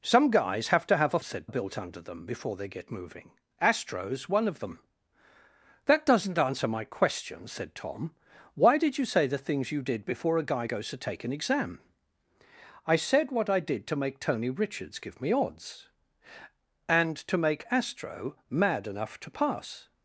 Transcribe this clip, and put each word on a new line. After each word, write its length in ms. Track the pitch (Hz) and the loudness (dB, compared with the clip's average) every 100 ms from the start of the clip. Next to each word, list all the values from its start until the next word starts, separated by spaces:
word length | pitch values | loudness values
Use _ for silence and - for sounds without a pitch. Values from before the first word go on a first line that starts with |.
Some 300 | - 240 294 | 6 6 6
guys 380 | 214 98 101 - | 4 2 -2 2
have 180 | 170 - | 2 4
to 100 | 175 | 4
have 160 | 151 | 4
a 60 | 165 | 2
said 280 | - 95 | -2 -8
built 320 | 82 127 98 - | -4 -4 -4 -6
under 240 | 90 87 | -8 -12
them 240 | 85 85 | -12 -12
before 300 | 85 - 127 | -8 -6 -6
they 120 | 95 98 | -6 -8
get 240 | 95 - | -10 -10
moving. 400 | 104 87 87 - _ _ _ | -10 -10 -14 -20 _ _ _
Astro's 680 | 180 226 - 92 98 131 - | 2 2 -4 -8 -6 -6 0
one 200 | 202 220 | 0 0
of 120 | 151 | -4
them." 200 | 98 80 _ _ _ _ _ - _ _ _ _ | -10 -10 _ _ _ _ _ -20 _ _ _ _
"That 180 | - 302 | 2 4
doesn't 360 | - 226 190 170 | 6 4 4 2
answer 280 | 135 135 120 | 2 2 0
my 160 | 110 | -2
question," 640 | 110 - 175 - - - 104 | -6 2 2 2 -10 -12 -12
said 280 | - 95 | -8 -8
Tom. 400 | - 82 - 165 _ _ - - | -8 -10 -6 -8 _ _ -20 -18
"Why 240 | - 196 294 | 6 6 6
did 180 | 320 254 | 0 0
you 80 | |
say 220 | 254 185 139 | 0 2 2
the 100 | 135 | 0
things 340 | - 143 131 | -2 -2 -2
you 120 | 147 | -4
did 200 | 131 113 | -2 -4
before 360 | - - 170 165 | -4 -2 0 0
a 100 | 139 | 0
guy 160 | 127 | -2
goes 260 | 117 113 110 | -2 -4 -6
to 60 | 127 | -6
take 280 | - 90 | -6 -6
an 80 | 120 | -6
exam?" 480 | 147 - 277 110 - _ _ _ _ _ _ - - - - - | -4 0 0 0 -8 _ _ _ _ _ _ -20 -20 -20 -10 0
"I 80 | |
said 380 | 160 - 277 311 | 0 4 2 4
what 160 | 247 202 | -2 2
I 100 | 190 | 0
did 260 | 160 120 - | 0 -4 -2
to 100 | 147 | -2
make 240 | 139 135 | -2 -2
Tony 280 | - 117 120 | -2 0 -2
Richards 520 | 135 208 - - - | -2 -4 -4 -12 -10
give 200 | - - | -12 -6
me 120 | 131 | 0
odds. 560 | 262 87 76 - - - _ _ _ - - - _ _ _ - | 0 0 -6 -16 -18 -20 _ _ _ -20 -20 -20 _ _ _ 0
And 300 | 165 165 151 - | 2 2 -4 -2
to 100 | 180 | 2
make 300 | 156 151 - | 2 0 -2
Astro 680 | 254 - - - 82 120 - _ | -2 -2 -10 -10 -8 -8 -10 _
mad 380 | 139 196 127 101 | 2 2 2 -4
enough 320 | 101 107 - | -6 -8 -8
to 120 | - | -16
pass. 580 | - 294 147 - - - _ | -2 0 0 -8 -16 -20 _